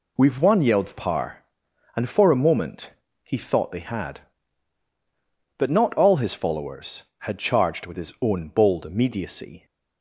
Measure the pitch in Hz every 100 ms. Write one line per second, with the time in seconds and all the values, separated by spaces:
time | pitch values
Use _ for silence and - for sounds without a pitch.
0 | _ - 135 123 175 214 131 104 98 -
1 | 92 80 62 - _ _ _ _ _ -
2 | 123 - 196 131 151 135 80 - - _
3 | _ _ _ 127 - 123 - 87 82 117
4 | 73 67 _ _ _ _ _ _ _ _
5 | _ _ _ _ _ _ 131 175 240 -
6 | 190 170 110 - 87 78 71 67 - -
7 | _ _ - 98 - 120 87 82 90 87
8 | 82 - 120 92 80 113 104 87 80 95
9 | 127 104 82 - - - _ _ _ _